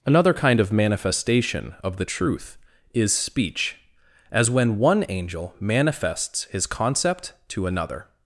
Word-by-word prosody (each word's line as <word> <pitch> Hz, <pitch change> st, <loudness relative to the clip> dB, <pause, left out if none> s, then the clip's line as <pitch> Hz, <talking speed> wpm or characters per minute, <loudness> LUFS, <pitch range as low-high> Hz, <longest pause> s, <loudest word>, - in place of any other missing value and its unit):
Another 175 Hz, +6 st, +6 dB
kind 125 Hz, -7 st, +4 dB
of 105 Hz, -2 st, +2 dB
manifestation 105 Hz, +3 st, +1 dB
of 95 Hz, 0 st, -5 dB
the 95 Hz, -, -3 dB
truth -, -, -4 dB, 0.3 s
is 110 Hz, -4 st, +3 dB
speech, -, -, -1 dB, 0.5 s
as 120 Hz, +1 st, +4 dB
when 120 Hz, -4 st, +2 dB
one 190 Hz, -, +4 dB
angel 90 Hz, -1 st, -7 dB
manifests 130 Hz, +9 st, 0 dB
his -, -, -2 dB
concept 175 Hz, +10 st, -1 dB, 0.2 s
to 100 Hz, -4 st, -4 dB
another. 90 Hz, 0 st, -5 dB
115 Hz, 130 wpm, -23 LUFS, 95-135 Hz, 0.5 s, Another